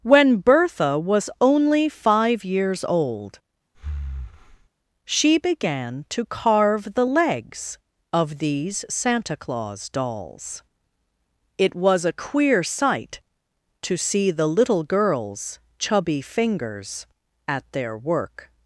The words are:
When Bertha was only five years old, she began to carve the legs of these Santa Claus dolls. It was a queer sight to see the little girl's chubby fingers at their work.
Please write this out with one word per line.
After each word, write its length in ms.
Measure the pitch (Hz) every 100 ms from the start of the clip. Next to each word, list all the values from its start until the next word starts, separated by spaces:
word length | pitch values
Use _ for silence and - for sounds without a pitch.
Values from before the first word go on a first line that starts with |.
When 340 | 226 285 277 226
Bertha 600 | 240 294 349 - 147 147
was 320 | 175 208 - -
only 480 | 254 294 294 302 302
five 560 | - 226 214 226 233
years 400 | 190 190 190 185
old, 560 | - 175 139 107 101 - _ _ _ _ - 71 69 65 57 - - - _ _ _ _
she 340 | - - 294 311
began 680 | 359 330 180 139 120 127 151
to 160 | -
carve 720 | 233 - 226 214 208 214 208
the 120 | 226
legs 760 | 247 285 330 131 - - - - _ _ _
of 240 | 170 156 147
these 480 | 156 143 170 202 -
Santa 480 | - 254 233 -
Claus 540 | - - 120 107 101 -
dolls. 720 | 135 127 110 82 50 - - _ _ _ _ _ _ _ _ _ -
It 160 | 185
was 320 | 180 190 185
a 80 | 170
queer 500 | - - 285 285 220
sight 580 | 160 - 277 143 113 - _ _ _ _ _ _
to 160 | - 180
see 320 | - 202 196
the 180 | 156 156
little 360 | 165 254 190
girl's 760 | 156 190 208 139 104 101 - - _ _
chubby 420 | - 208 175 143
fingers 880 | - - 233 190 117 101 98 - - _ _ _ -
at 180 | 139 _
their 240 | 139 120 110
work. 540 | 135 165 95 - - _